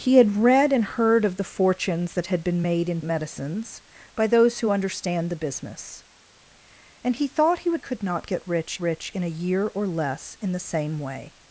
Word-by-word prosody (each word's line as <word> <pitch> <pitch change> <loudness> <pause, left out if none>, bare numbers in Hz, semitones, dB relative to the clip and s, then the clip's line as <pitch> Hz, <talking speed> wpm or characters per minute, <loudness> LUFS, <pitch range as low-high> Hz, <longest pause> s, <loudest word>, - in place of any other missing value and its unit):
He 260 +1 +4
had 215 -5 +8
read 265 +6 +6
and 245 -4 +4
heard 225 +1 +3
of 185 -3 -1
the 200 - -1
fortunes 185 -2 0
that 175 -2 -2
had 175 -2 -2
been 175 0 0
made 170 0 0
in 170 -2 -2
medicines, 160 +5 -5 0.3
by 220 - +3
those 235 +1 +5
who 225 - +1
understand 185 -3 -1
the 175 - -4
business, 150 -4 -8 1.0
and 250 0 +1
he 285 +4 -1
thought 315 +5 +3
he 350 - -4
would 335 -1 -1
could 255 -8 -8
not 175 -4 -3
get 180 - -3
rich 170 0 -3
rich 170 -2 -3
in 190 - -4
a 175 - -2
year 180 +5 -1
or 205 +1 -1
less 160 -7 -4
in 195 -4 -2
the 180 - -3
same 155 -3 -3
way. 135 -2 -9
185 Hz, 205 wpm, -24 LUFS, 170-225 Hz, 1.0 s, had